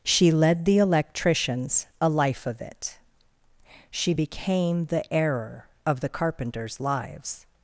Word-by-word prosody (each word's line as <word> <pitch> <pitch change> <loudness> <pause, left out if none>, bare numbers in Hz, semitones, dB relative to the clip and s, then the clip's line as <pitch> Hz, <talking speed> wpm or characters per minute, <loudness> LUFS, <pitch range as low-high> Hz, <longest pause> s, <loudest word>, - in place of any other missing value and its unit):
She 175 -4 +6
led 160 +1 +4
the 200 0 +6
electricians 155 -7 +2
a 165 - +4
life 145 -4 0
of 120 -3 -6
it; - - -9 0.9
she 175 - 0
became 170 +2 -1
the 160 0 -1
error 145 -8 -1 0.2
of 150 -4 +1
the 140 - -2
carpenters' 120 -9 -5
lives. 140 -2 -5
155 Hz, 125 wpm, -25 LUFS, 135-170 Hz, 0.9 s, She